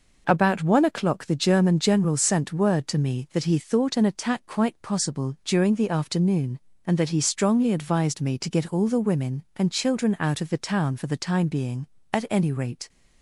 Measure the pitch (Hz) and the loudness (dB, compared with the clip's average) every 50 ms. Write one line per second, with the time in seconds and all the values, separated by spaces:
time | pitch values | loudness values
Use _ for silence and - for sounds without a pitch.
0 | _ _ _ _ _ - 180 156 190 190 190 - 160 165 202 269 311 311 _ - | _ _ _ _ _ 2 4 4 4 2 2 0 0 2 4 4 4 2 _ 0
1 | - 180 147 - - - 160 143 - 185 185 190 185 180 175 160 - 202 202 208 | -2 -2 -2 -2 -2 -4 -4 0 2 4 4 6 6 4 4 4 4 2 2 2
2 | 185 170 151 143 - - 202 165 143 - 160 160 202 208 185 151 139 - - 151 | 2 0 0 0 0 0 0 0 -2 -2 -2 0 2 2 2 0 -2 -2 -2 0
3 | 143 135 127 123 135 _ _ 170 - 170 170 151 - - - 226 262 269 - 247 | 0 0 -2 -4 -8 _ _ -4 0 0 0 0 0 0 0 0 0 0 0 0
4 | 214 202 - - - 233 247 - _ - - 208 220 233 - _ - - 202 185 | 0 0 0 -2 -4 -4 -4 -4 _ -8 -2 0 0 0 -2 _ -8 -6 -4 -4
5 | - 165 147 143 135 131 139 _ _ - 190 180 185 202 214 208 220 196 175 156 | -4 -4 -4 -4 -6 -6 -6 _ _ 0 2 2 4 2 2 0 0 0 0 -2
6 | 147 - - 170 175 190 196 165 139 127 123 135 _ - - _ _ - 180 165 | -2 -2 0 0 2 2 2 0 0 -2 -6 -10 _ -20 -20 _ _ -2 0 0
7 | 165 156 165 156 147 - - - 196 196 220 240 247 240 202 160 151 151 170 165 | 0 0 0 0 0 -2 -2 0 2 2 2 2 2 2 0 -2 0 -2 0 0
8 | 160 156 - - 139 135 131 127 - 165 - 165 160 170 175 175 202 220 247 240 | 0 0 -2 -2 -4 -4 -4 -4 -6 -2 -2 -2 -2 0 -2 -2 0 0 0 0
9 | 214 208 180 143 131 127 131 139 - _ _ - 190 175 - - - 262 262 233 | 0 0 0 0 -2 -4 -6 -8 -10 _ _ -2 -2 0 0 0 -2 -2 0 0
10 | 240 220 202 - 165 156 147 - 170 156 175 160 - - 202 202 160 139 131 127 | 0 0 0 0 0 -2 -2 -2 -2 -4 -4 -6 -4 -4 -2 0 0 0 -2 -4
11 | - 143 147 - - - 180 185 175 156 151 143 131 123 123 127 135 _ - - | -4 -6 -6 -6 -4 -2 0 0 0 0 0 -2 -4 -4 -6 -6 -8 _ -16 -20
12 | _ _ - 220 226 - 214 202 175 156 135 131 131 123 - _ - - _ _ | _ _ -4 -4 -2 0 0 0 0 0 0 -2 -4 -6 -6 _ -16 -20 _ _
13 | _ _ _ _ | _ _ _ _